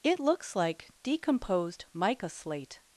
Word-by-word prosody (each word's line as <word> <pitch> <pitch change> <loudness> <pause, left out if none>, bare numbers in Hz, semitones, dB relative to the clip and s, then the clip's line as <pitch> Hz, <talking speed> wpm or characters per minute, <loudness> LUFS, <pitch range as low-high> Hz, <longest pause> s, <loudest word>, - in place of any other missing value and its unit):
It 335 +5 +5
looks 310 - +2
like 165 -3 +1 0.2
decomposed 245 - +1
mica 190 +3 +1
slate. 150 -4 -8
190 Hz, 120 wpm, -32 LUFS, -, 0.2 s, It